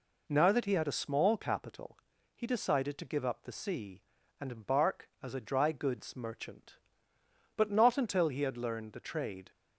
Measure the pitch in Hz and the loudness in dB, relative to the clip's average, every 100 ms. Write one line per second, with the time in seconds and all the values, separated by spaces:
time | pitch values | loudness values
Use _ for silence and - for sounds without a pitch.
0 | _ _ _ 147 175 220 202 185 151 - | _ _ _ 4 6 4 2 0 0 -2
1 | - 139 180 226 - 104 - - - - | -2 2 2 2 0 -2 -4 -12 -14 -16
2 | _ _ _ _ 233 254 - 143 135 143 | _ _ _ _ -4 -2 2 2 0 -6
3 | 139 147 123 - - - - 160 101 92 | -4 -2 -2 -4 -8 -8 -4 -4 -6 -12
4 | _ _ _ _ 135 117 104 135 170 - | _ _ _ _ -10 -8 0 4 4 0
5 | - _ 135 127 110 135 151 143 147 117 | -18 _ -8 -6 -2 2 2 2 -2 -2
6 | - 131 117 110 - - - - _ _ | -8 -8 -8 -8 -12 -12 -20 -20 _ _
7 | _ _ _ _ _ - 214 202 240 277 | _ _ _ _ _ -2 0 6 4 4
8 | 240 190 165 131 139 120 120 113 110 117 | 0 2 2 2 -2 0 -2 -2 -6 -12
9 | - 160 123 95 95 _ _ | -6 -4 -4 -6 -14 _ _